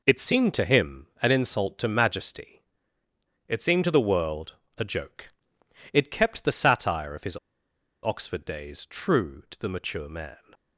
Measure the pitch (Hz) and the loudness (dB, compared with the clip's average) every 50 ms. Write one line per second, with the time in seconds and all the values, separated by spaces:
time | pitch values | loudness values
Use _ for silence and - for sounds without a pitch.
0 | _ - 131 - - - 247 254 254 208 - - 98 90 127 120 85 71 67 67 | _ 4 4 4 2 2 2 4 4 2 2 0 2 4 4 4 4 2 -8 -16
1 | 71 _ _ _ - 120 135 131 127 - - 107 98 95 - - - 110 107 120 | -20 _ _ _ 2 2 4 4 2 0 0 -2 -2 -2 -2 -4 -4 -2 2 2
2 | 117 110 - 90 - - - - - _ _ _ _ _ _ _ _ _ _ _ | 2 2 0 -4 -8 -8 -10 -12 -16 _ _ _ _ _ _ _ _ _ _ _
3 | _ _ _ _ _ _ _ _ _ - 113 110 - 170 175 180 170 175 156 147 | _ _ _ _ _ _ _ _ _ -6 -6 -2 0 2 2 2 2 4 4 4
4 | 113 101 95 87 82 78 78 76 78 - - _ _ _ _ - 113 98 - 82 | 4 4 2 2 2 0 -4 -6 -8 -14 -18 _ _ _ _ -10 -8 -4 -4 -6
5 | 69 - _ - - - _ _ _ _ _ _ _ _ _ - - - - 208 | -6 -8 _ -20 -20 -20 _ _ _ _ _ _ _ _ _ -20 -20 2 2 2
6 | - - - - 226 226 - - _ 147 - - - 139 123 - - 98 87 80 | 2 2 0 0 0 0 0 -4 _ -2 0 4 4 4 4 4 2 -2 -2 -2
7 | 76 73 73 76 - 98 87 78 _ _ _ _ _ _ _ _ _ _ _ _ | -4 -8 -10 -8 -8 -8 -8 -8 _ _ _ _ _ _ _ _ _ _ _ _
8 | - 110 104 - - - - 87 - - 80 76 73 71 73 - - _ - - | -4 -4 -4 -4 -6 -6 -8 -8 -6 -8 -10 -10 -10 -12 -12 -14 -14 _ -12 -8
9 | - - 175 127 92 76 67 - - _ - _ - 98 92 90 - - - 85 | 0 2 2 2 2 0 -8 -16 -18 _ -12 _ -6 -6 -6 -4 -6 -6 -8 -8
10 | 76 73 80 82 80 69 58 - _ _ - _ _ _ _ | -10 -8 -10 -10 -12 -12 -14 -20 _ _ -20 _ _ _ _